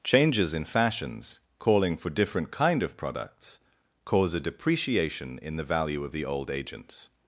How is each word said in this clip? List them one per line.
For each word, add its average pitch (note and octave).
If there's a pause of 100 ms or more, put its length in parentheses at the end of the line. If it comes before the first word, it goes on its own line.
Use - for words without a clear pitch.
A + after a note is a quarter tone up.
Changes A#2
in D#2
fashions, D#2 (200)
calling F#2+
for -
different E2
kind D#3
of D#2+
products, - (440)
cause F#2+
a E2+
depreciation E2
in D#2
the D#2+
value D2+
of C#2+
the D2+
old C#2
agents. - (200)